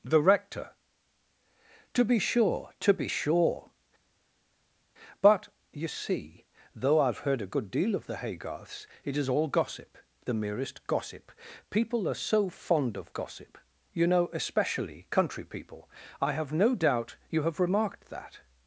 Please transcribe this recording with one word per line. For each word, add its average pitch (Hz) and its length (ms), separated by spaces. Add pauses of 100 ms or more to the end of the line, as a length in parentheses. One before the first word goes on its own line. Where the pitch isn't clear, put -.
The 151 180
Rector. - 500 (1200)
To 247 100
be 233 140
sure, 165 640
to - 120
be - 160
sure! - 640 (1500)
But, 202 280 (220)
you 147 140
see, 101 600 (280)
though 135 240
I've 131 220
heard 139 200
a 98 120
good 113 180
deal 196 240
of 156 140
the 110 80
Haygarths, 92 720 (160)
it 139 120
is 135 140
all 147 160
gossip - 520 (280)
the 123 80
merest 107 540
gossip. - 440 (380)
People 226 380
are 127 80
so 214 340
fond 135 480
of 87 160
gossip, - 460 (340)
you 170 140
know 175 260
especially 92 760
country 165 360
people: 80 420 (320)
I 143 120
have 143 200
no 196 220
doubt 139 420 (140)
you 156 140
have 160 160
remarked 196 500
that. - 300 (260)